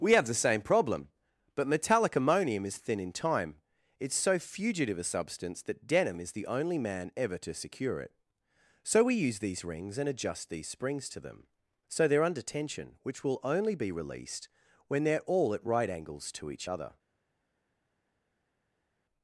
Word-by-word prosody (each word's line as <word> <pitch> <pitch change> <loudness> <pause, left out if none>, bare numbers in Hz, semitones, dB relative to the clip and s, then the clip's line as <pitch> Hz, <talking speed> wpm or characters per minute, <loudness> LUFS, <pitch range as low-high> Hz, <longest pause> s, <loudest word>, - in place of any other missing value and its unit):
"We 225 - +7
have 220 -3 +9
the 115 0 +3
same 110 -1 +4
problem. 130 - +3 0.4
But 140 -1 0
metallic 160 +5 +5
ammonium 130 - +4
is 100 0 -5
'thin 115 -3 -2
in 90 -2 -7
time.' 85 - 0 0.4
It's 135 0 -2
so 190 -2 +5
fugitive 170 - -1
a 85 - -5
substance - - -4
that - - -7
Denham 85 - +3
is 85 0 -7
the 105 +2 -8
only 155 +8 0
man 95 -5 -4
ever - - -1
to - - -8
secure - - -4
it. - - -11 0.7
So 220 +1 +7
we 250 +1 +4
use 130 - +1
these 100 -4 -4
rings 90 - -7
and 145 0 0
adjust 130 -6 -4
these 80 -2 -7
springs 135 +1 -4
to - - -10
them - - -16 0.4
so 160 - +4
they're 145 +1 +6
under 175 +2 +1
tension 150 -1 -6
which 135 - -7
will 135 -3 0
only 195 +11 +1
be 100 - -3
released 70 -7 -8 0.4
when 140 +1 +1
they're 155 0 +2
all 180 - +3
at - - -5
right 115 -1 +2
angles 80 -5 -8
to - - -9
each - - -8
other. 90 -7 -6
130 Hz, 175 wpm, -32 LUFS, -, 0.7 s, have